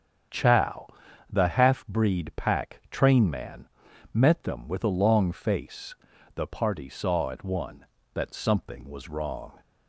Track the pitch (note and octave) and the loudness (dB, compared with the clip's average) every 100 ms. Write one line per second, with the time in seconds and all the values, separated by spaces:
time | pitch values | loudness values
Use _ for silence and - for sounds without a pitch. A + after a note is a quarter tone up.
0 | _ _ _ - B2 A#2 D2 - - - | _ _ _ 0 4 4 2 -6 -16 -20
1 | - - _ G2 F2+ - B2+ C3 - G#2 | -20 -20 _ 0 2 4 4 4 -4 0
2 | G#2+ F#2 D#2+ - - F2 - - _ - | 2 0 -4 -4 -2 -2 -4 -14 _ 2
3 | C3+ C3 G2 C2+ G#2+ G#2+ - _ _ - | 4 6 4 0 -8 -14 -20 _ _ -20
4 | - A2 C3 E3+ - B1+ B1+ F#2+ A2 F#2 | -6 4 4 4 -2 -6 -6 -2 0 2
5 | G#2 A2 F#2 F2 - F#2 C2 - - - | 4 4 2 -2 -2 -2 -4 -16 -16 -18
6 | _ _ - - D#2 - A2 E2 C2+ - | _ _ -14 -8 -8 -4 -4 -4 -10 -6
7 | G2 F2 C2+ C2 F#2+ F#2 B1+ C#2 - _ | -2 0 -2 -6 -4 -4 -4 -12 -20 _
8 | _ - D2+ - - G#2 - A#1 C2 C#2 | _ -6 -6 -4 -2 -2 -2 -14 -12 -12
9 | C#2 D2+ D2+ B1 A1+ - _ _ | -8 -6 -6 -6 -12 -20 _ _